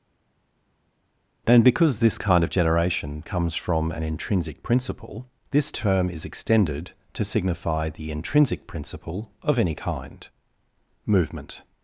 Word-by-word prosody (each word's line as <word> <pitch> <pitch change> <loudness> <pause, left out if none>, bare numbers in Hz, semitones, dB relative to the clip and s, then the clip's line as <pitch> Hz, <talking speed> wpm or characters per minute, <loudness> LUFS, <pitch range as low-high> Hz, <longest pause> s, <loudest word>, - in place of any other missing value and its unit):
And 120 0 +8
because 130 - +4
this 115 -2 +4
kind 90 -4 +3
of 85 - +1
generation 85 -3 0
comes 85 -3 -2
from 80 -2 -1
an 80 -1 -5
intrinsic 80 +3 -3
principle, 125 -1 -2 0.3
this 145 0 +3
term 95 -4 +1
is 85 -3 -4
extended 90 -7 0 0.2
to - - -2
signify 80 -3 -1
the 80 0 -9
intrinsic 90 - +1
principle 100 +6 -7
of 150 -3 +1
any 90 -9 +2
kind - - -7 0.8
movement. 95 -6 -1
90 Hz, 120 wpm, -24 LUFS, 80-115 Hz, 0.8 s, And